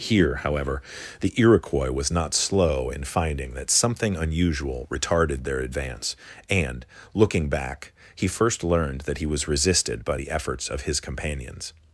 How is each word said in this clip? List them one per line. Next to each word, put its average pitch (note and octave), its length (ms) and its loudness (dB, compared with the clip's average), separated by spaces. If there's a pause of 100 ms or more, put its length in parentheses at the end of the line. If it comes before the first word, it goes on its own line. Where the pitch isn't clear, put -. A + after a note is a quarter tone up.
Here, D#2+ 360 4
however, C#2+ 440 -2 (380)
the G2 180 0
Iroquois F#2 540 6
was C2+ 180 -2
not E2 240 0
slow D2 560 2
in C#2 140 -8
finding C#2+ 500 -4
that C2+ 160 -8
something A#2 480 0
unusual D#2 720 0
retarded D2 540 0
their C2+ 160 -2
advance, C2 580 -6 (320)
and, C2 380 0 (280)
looking F#2+ 360 4
back; C2+ 420 -4 (240)
he G2 100 -2
first A2+ 380 0
learned D#2+ 380 2
that D2 160 -4
he D#2 100 -4
was D2+ 220 -2
resisted D2 560 2
by C#2 140 -2
the C#2 140 -6
efforts C#2+ 400 -4
of C#2 120 -4
his - 180 -2
companions. C2 720 -8 (240)